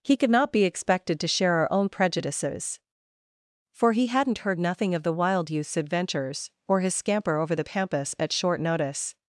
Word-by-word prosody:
He 275 0 +4
could 270 0 +2
not 245 +5 +4
be 215 -3 +4
expected 185 -2 0
to 170 - -2
share 175 +1 +3
our 160 -1 +2
own 195 +1 +2
prejudices; 170 -7 -2 0.9
for 235 -1 +3
he 250 +3 +2
hadn't 255 -2 +1
heard 195 -4 -2
nothing 180 +2 0
of 165 - -4
the 170 -1 0
wild 175 0 0
youth's 150 0 -4
adventures, 155 -4 -3 0.2
or 195 0 +3
his 185 -1 0
scamper 205 -7 0
over 160 +1 0
the 155 - -2
Pampas 155 -5 -3
at 155 - -2
short 175 -3 +1
notice. 155 -4 -2
180 Hz, 185 wpm, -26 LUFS, 160-195 Hz, 0.9 s, He